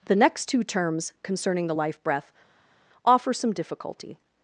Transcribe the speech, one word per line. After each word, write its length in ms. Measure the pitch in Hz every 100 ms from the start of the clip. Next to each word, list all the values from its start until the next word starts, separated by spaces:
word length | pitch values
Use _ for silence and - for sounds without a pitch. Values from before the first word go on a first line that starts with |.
The 100 | -
next 320 | 196 277 - -
two 160 | 254
terms, 500 | 214 190 170 160 - _
concerning 460 | - 190 196 180 170
the 80 |
life 280 | 160 156 156
breath, 300 | 160 143 - _ _ _ _ _ _ _
offer 300 | - 247 -
some 180 | 240 240
difficulty. 680 | 180 156 - - - - 165 _ _